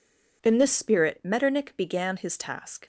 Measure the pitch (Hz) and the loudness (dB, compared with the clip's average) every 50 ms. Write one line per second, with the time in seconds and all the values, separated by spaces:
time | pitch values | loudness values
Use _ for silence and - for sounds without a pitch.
0 | _ _ _ _ _ _ _ _ _ 226 226 233 277 262 - - - - 214 175 | _ _ _ _ _ _ _ _ _ 2 4 6 4 2 2 -4 0 2 4 4
1 | 156 156 - - - 180 208 247 277 277 269 285 285 - _ - 185 170 - 180 | 4 2 0 -6 -6 -4 -2 0 0 0 0 0 -4 -6 _ -6 -4 -4 -2 -4
2 | 180 185 190 185 - 175 - - - - 131 - - - - - - | -2 -4 -4 -6 -6 -8 -8 -8 -8 -10 -10 -10 -12 -16 -18 -18 -18